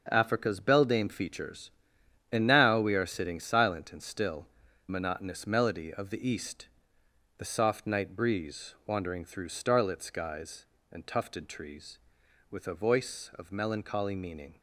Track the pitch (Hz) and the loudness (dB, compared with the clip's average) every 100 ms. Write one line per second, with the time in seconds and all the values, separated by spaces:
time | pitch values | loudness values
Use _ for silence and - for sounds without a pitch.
0 | - 113 113 117 113 95 98 143 131 117 | 2 2 2 0 0 -2 4 6 6 4
1 | 101 - 92 - - - - _ _ _ | 0 -2 -6 -6 -10 -12 -18 _ _ _
2 | _ _ _ 117 113 143 123 113 107 98 | _ _ _ 2 6 8 8 6 4 2
3 | 90 - 87 85 - 113 113 82 - 82 | 0 -2 -4 -4 2 4 4 2 -10 -14
4 | - - 101 76 82 _ - _ - 95 | -10 -2 -2 -2 -12 _ -20 _ -8 -4
5 | 92 - 95 87 104 113 120 87 80 - | -2 -4 -6 -8 0 2 2 0 -8 -10
6 | 98 113 127 113 - - - _ _ _ | -8 -4 -2 -2 -4 -12 -18 _ _ _
7 | _ _ _ _ 101 - 110 104 - 104 | _ _ _ _ -6 2 2 2 -2 -2
8 | 90 95 117 101 76 - - - - 104 | -2 0 0 0 -4 -12 -16 -16 -4 -2
9 | 90 90 82 - 87 - - 123 98 85 | -2 -6 -8 -10 -8 -4 2 4 2 -4
10 | - - 82 78 82 - _ _ _ 85 | -8 -6 -6 -8 -10 -14 _ _ _ -16
11 | - 120 - - 76 - 73 76 - - | -4 -4 -4 -10 -10 -12 -12 -14 -18 -20
12 | _ _ _ _ _ 98 - 82 110 127 | _ _ _ _ _ -8 -8 0 4 4
13 | - - - - 90 98 110 110 - 104 | 2 -12 -14 -16 -10 -4 -2 -2 -2 -2
14 | 101 98 90 80 71 - | -2 -4 -6 -10 -14 -18